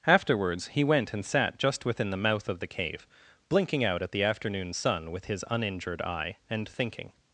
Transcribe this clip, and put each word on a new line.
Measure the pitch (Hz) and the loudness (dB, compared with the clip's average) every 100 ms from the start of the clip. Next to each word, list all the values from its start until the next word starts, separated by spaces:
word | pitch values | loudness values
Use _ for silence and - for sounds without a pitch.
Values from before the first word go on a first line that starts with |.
| - | 8
Afterwards | 190 - 113 92 87 - | 6 6 2 2 -2 -2
he | 147 | 0
went | 143 151 104 | 4 4 2
and | 104 | -6
sat | - 143 117 - | 0 2 2 2
just | 135 - | -2 0
within | 123 - 104 | -4 -2 -2
the | 95 | 2
mouth | 110 107 - | 2 2 -2
of | 90 | -4
the | 98 | -6
cave, | - 82 71 - - - _ _ | -4 -6 -6 -16 -20 -20 _ _
blinking | 185 185 147 | 0 2 0
out | 113 87 | 2 0
at | - | -2
the | 101 | 2
afternoon | 101 110 110 98 90 | 2 2 -2 -4 -4
sun | 87 131 82 80 | -2 0 0 -4
with | 87 - | -8 -4
his | 98 - | -6 -2
uninjured | 117 107 92 90 85 | -2 -2 -4 -6 -6
eye, | - 85 78 - _ | -4 -4 -6 -10 _
and | 110 107 | -6 -6
thinking. | - 120 - - _ _ | -4 -6 -6 -16 _ _